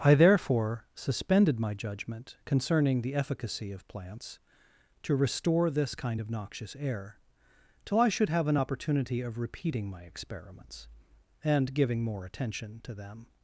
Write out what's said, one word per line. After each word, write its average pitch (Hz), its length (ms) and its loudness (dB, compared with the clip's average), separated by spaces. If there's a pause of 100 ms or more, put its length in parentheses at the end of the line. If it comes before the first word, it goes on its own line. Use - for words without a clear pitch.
I 143 120 10
therefore 131 800 4
suspended 170 640 2
my 110 160 -2
judgment 110 680 -10
concerning 135 580 2
the 135 140 -4
efficacy 120 560 -6
of 92 160 -12
plants 95 500 -12 (640)
to 147 140 2
restore 165 540 2
this 139 260 -2
kind 117 240 -4
of 107 100 -6
noxious 107 500 -8
air, 107 380 -6 (680)
till 202 160 0
I 240 100 6
should 202 200 2
have 156 180 0
an 147 120 4
opportunity 135 640 0
of 120 180 -6
repeating 117 500 -4
my 90 140 -10
experiments, - 880 -14 (560)
and 139 280 2
giving 120 300 2
more 104 220 -4
attention 110 580 -8
to 117 100 -10
them. 104 340 -14 (160)